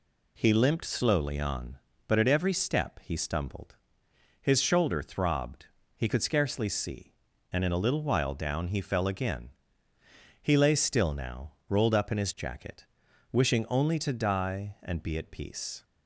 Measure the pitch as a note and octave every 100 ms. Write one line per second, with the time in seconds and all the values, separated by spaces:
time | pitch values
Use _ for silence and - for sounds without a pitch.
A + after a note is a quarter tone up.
0 | _ _ _ - A2+ A2 B2+ E3 - -
1 | A#2+ F#2 D2 C#2+ C#2+ C2 A#1+ C2 _ _
2 | - G#2+ A2+ D3+ F3+ F3+ - A2+ - -
3 | - E2 - D#2+ C2+ - - - _ _
4 | _ _ _ _ - C3+ - F3+ D#3 D#2+
5 | - - F2+ C#2+ B1 - - _ _ _
6 | A2+ A#2 - D3+ C#3+ - G#2 - - B1+
7 | - _ _ _ _ F2+ F2+ F2 G#2+ D3+
8 | D3+ F#2+ C#2 C#2 D2+ D2+ F2+ G2+ - F#2
9 | F#2+ F#2+ B2 B1+ A#1+ _ _ _ _ _
10 | _ - - _ - D3 C#3+ D3+ - B2
11 | E2+ C#2+ B1+ B1 C#2 _ _ G2 A2+ G#2+
12 | - G#2 G2+ - C2 A#1+ - - _ _
13 | _ _ _ A#2 C3 A#2 A2 B2+ D3+ D#3+
14 | D3+ A#2 G#2+ G2 F#2 F#2+ G2+ - - E2+
15 | E2 D#2+ - - D2 - - - _ _